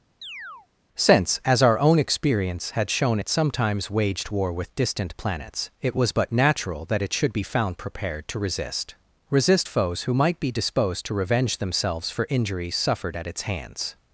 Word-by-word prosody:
Since, 85 Hz, -3 st, +5 dB
as 130 Hz, 0 st, +5 dB
our 115 Hz, -3 st, +6 dB
own 155 Hz, +3 st, +6 dB
experience 100 Hz, -, 0 dB
had 110 Hz, -3 st, -2 dB
shown, 120 Hz, -5 st, +2 dB
it 100 Hz, -, -5 dB
sometimes 110 Hz, -, 0 dB
waged 100 Hz, -3 st, -1 dB
war 95 Hz, -3 st, -1 dB
with 90 Hz, +1 st, -7 dB
distant -, -, -2 dB
planets, -, -, -5 dB
it 125 Hz, -2 st, -2 dB
was 125 Hz, -7 st, +2 dB
but 100 Hz, -, -1 dB
natural 115 Hz, -, +2 dB
that 105 Hz, 0 st, -1 dB
it 100 Hz, -, -4 dB
should -, -, +1 dB
be 105 Hz, -, -2 dB
found 105 Hz, -6 st, -2 dB
prepared 75 Hz, 0 st, -7 dB
to -, -, -5 dB
resist 100 Hz, -4 st, -4 dB, 0.3 s
resist 170 Hz, +7 st, +4 dB
foes 85 Hz, -2 st, -1 dB
who 125 Hz, -, -2 dB
might 160 Hz, +7 st, +2 dB
be 135 Hz, -4 st, -3 dB
disposed 95 Hz, -5 st, -1 dB
to 110 Hz, -, -4 dB
revenge 120 Hz, +5 st, +1 dB
themselves 85 Hz, -3 st, -2 dB
for 115 Hz, -, -3 dB
injuries 100 Hz, -, -2 dB
suffered -, -, -1 dB
at 85 Hz, 0 st, -7 dB
its 85 Hz, -, -5 dB
hands. -, -, -6 dB
105 Hz, 175 wpm, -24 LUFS, 90-130 Hz, 0.3 s, our